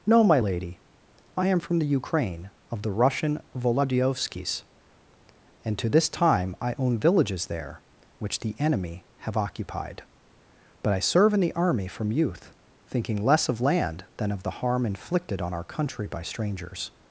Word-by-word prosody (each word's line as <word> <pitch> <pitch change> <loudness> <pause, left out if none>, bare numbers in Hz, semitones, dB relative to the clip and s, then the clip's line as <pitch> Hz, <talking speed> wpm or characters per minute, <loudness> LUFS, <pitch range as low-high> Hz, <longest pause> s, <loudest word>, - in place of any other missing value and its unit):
"No, 225 +2 +8
my 160 -9 +7
lady, 90 -6 -1 0.6
I 185 +1 +2
am 185 -2 +4
from 170 0 0
the 155 - +1
Ukraine 120 - -1 0.2
of 110 -3 -5
the 110 - -1
Russian 135 +7 +2
Volodyovskis, 130 +1 0 1.0
and 110 -2 -2
to 115 - -1
this 155 +5 +5
time 95 - +2
I 120 -1 -2
own 125 -3 +1
villages 105 - +3
there 85 -1 -7 0.4
which 105 - -3
the 110 -2 -4
enemy 95 - -1
have - - -5
occupied; - - -5 0.8
but 105 - +2
I 95 - 0
serve 200 - +6
in 205 - +4
the 170 - +2
army 170 - +1
from 105 +3 -3
youth, 145 - -1 0.3
thinking 110 -4 -2
less 155 +3 +5
of 120 -3 0
land 120 - +1
than 105 -3 -2
of 100 -2 -5
the - - -5
harm 125 0 +1
inflicted 170 - -3
on 85 0 -3
our 85 +1 -5
country 130 - -4
by 85 - -7
strangers. 95 -1 -5
120 Hz, 165 wpm, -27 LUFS, 100-155 Hz, 1.0 s, No